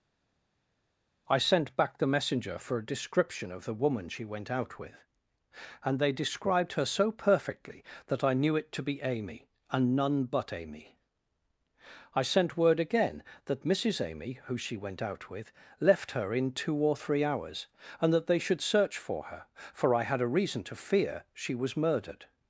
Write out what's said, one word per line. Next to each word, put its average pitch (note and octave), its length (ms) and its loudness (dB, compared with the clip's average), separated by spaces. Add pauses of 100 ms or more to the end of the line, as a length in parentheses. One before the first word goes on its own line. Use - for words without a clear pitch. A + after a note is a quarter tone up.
(1300)
I C3+ 100 4
sent D#3+ 380 2
back - 220 0
the D3 80 2
messenger C3+ 500 0
for - 220 -4
a A2 80 -6
description - 640 -2
of F2+ 140 -10
the A#2 100 -4
woman A2+ 340 0
she - 160 -8
went G#2 240 -8
out B2 300 -4
with; - 260 -14 (800)
and C3+ 140 0
they C#3+ 140 2
described F3+ 640 0
her C#3+ 120 0
so G#3 240 2
perfectly, - 720 0 (240)
that - 160 -2
I C3+ 120 4
knew D3 200 2
it D#3 180 -2
to - 100 -6
be C#3 200 -6
Amy, A2+ 460 -4 (240)
and C3 240 2
none C#3 300 0
but B2 260 -2
Amy. D#2+ 440 -12 (1160)
I C3+ 80 2
sent F3 340 2
word E3 220 6
again E3 460 0 (220)
that C3+ 200 -2
Missus F#3+ 340 2
Amy, E2+ 340 -6 (100)
who B2+ 120 -4
she A#2 200 -6
went G2 260 -8
out G2+ 260 -6
with, G#2 240 -12 (280)
left - 320 4
her G#2 200 -2
in C3 200 0
two D3+ 240 -4
or D3 200 2
three C#3+ 280 0
hours, F#2 420 -4 (340)
and E3 140 4
that E3 140 0
they F3 100 4
should - 240 0
search - 340 2
for D#2+ 280 -6
her, - 220 -14 (280)
for B2 220 4
I A#2 80 2
had B2 180 0
a B2 60 0
reason D3 360 0
to - 120 -12
fear D#3+ 480 0 (100)
she - 220 -6
was B2 200 -2
murdered. D3+ 500 -2 (240)